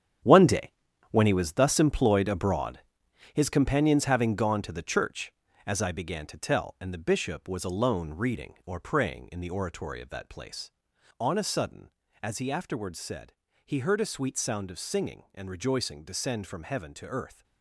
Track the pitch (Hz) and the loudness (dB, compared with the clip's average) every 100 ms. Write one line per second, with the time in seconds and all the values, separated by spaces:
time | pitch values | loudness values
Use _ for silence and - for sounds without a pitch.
0 | _ _ 107 175 160 98 - _ _ _ | _ _ 8 10 10 6 -2 _ _ _
1 | _ 110 107 92 82 - 135 - 156 - | _ 6 6 6 2 4 4 6 4 4
2 | 117 101 98 95 98 85 58 - _ _ | 4 4 2 0 0 0 -4 -10 _ _
3 | _ _ - - 147 147 131 139 151 147 | _ _ -6 -2 2 2 4 4 4 4
4 | 139 127 117 98 107 107 - 82 - 202 | 4 2 2 2 2 0 -2 -8 -2 -2
5 | - - - _ _ _ - 101 95 87 | -2 -8 -16 _ _ _ -6 -2 -2 -4
6 | 82 82 76 76 - 135 - _ 92 90 | -6 -8 -10 -12 -2 -2 -2 _ -10 -6
7 | 85 190 - 78 - 90 92 92 123 98 | 0 0 -2 -8 -6 -4 -2 0 0 0
8 | 80 76 123 101 65 - - 90 - 151 | -4 -4 -4 -4 -10 -16 -12 -12 -2 0
9 | 101 60 62 90 87 95 92 - 78 62 | 0 -4 -12 -10 -6 -4 -6 -6 -10 -10
10 | 64 62 - - 57 - - _ _ _ | -10 -12 -12 -16 -14 -14 -16 _ _ _
11 | _ _ 120 190 202 - 110 50 - _ | _ _ -2 -2 -2 -2 -4 -8 -20 _
12 | _ _ 104 - 131 151 - 135 101 82 | _ _ -8 -6 -6 -6 -6 -8 -8 -10
13 | - 85 - _ _ _ _ 143 135 208 | -12 -12 -14 _ _ _ _ -4 0 -2
14 | 214 - 135 - - 107 95 90 - 202 | -2 -4 -4 -2 -4 -4 -6 -10 -4 -4
15 | 135 53 _ - 95 92 127 131 - 73 | -4 -8 _ -14 -12 -6 -2 -2 -2 -10
16 | 80 92 143 113 98 90 78 135 78 71 | -10 -6 -4 -4 -6 -10 -8 -8 -8 -14
17 | - 127 85 - _ _ | -8 -8 -8 -16 _ _